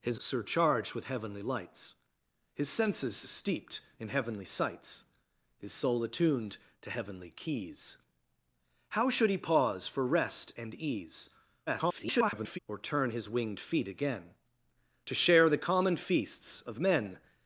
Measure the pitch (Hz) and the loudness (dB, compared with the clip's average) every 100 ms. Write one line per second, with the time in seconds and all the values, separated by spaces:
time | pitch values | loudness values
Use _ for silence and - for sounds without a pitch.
0 | - 113 - 131 104 165 165 123 101 117 | -2 0 0 0 -2 2 2 2 -2 -8
1 | - 127 107 101 104 123 90 - - - | -6 -6 -6 -8 -6 -6 -6 -8 -10 -12
2 | _ _ _ _ _ - 147 - 220 180 | _ _ _ _ _ 0 4 6 6 2
3 | 127 - - - 208 156 - - - _ | 2 2 2 0 0 -4 -4 -8 -8 _
4 | 110 135 117 104 95 - 139 87 - - | -4 -4 -4 -4 0 0 0 -4 -4 -4
5 | - _ _ _ _ _ 101 - 135 120 | -6 _ _ _ _ _ 0 2 2 0
6 | 113 - 170 131 107 - - _ - 123 | 0 2 2 2 -4 -10 -16 _ -8 -6
7 | 98 92 87 - 165 135 90 - - - | -6 -10 -14 -10 -4 -4 -4 -4 -4 -6
8 | _ _ _ _ _ _ _ _ _ 208 | _ _ _ _ _ _ _ _ _ -2
9 | 254 233 220 190 - 160 123 95 - - | 0 2 2 2 2 2 2 0 -2 0
10 | 127 165 113 - - - 113 - 156 110 | 0 0 2 0 0 -4 -12 -6 -4 -4
11 | 82 - - _ _ _ - 117 165 - | -4 -4 -4 _ _ _ -6 -2 -2 -2
12 | - 247 220 107 107 - - 104 - 147 | -2 0 0 -2 -8 -8 -10 -6 -2 -2
13 | 131 117 104 120 113 101 - 165 98 90 | -2 -4 -2 -2 -4 -8 -4 -4 -4 -4
14 | 143 110 87 _ _ _ _ _ _ _ | -6 -6 -12 _ _ _ _ _ _ _
15 | - - - 170 165 147 156 185 185 160 | -4 2 8 8 8 4 2 2 2 0
16 | - 175 156 - - - - 113 190 156 | 2 0 0 -4 -2 -4 -6 -2 2 2
17 | 104 90 _ _ | 0 -10 _ _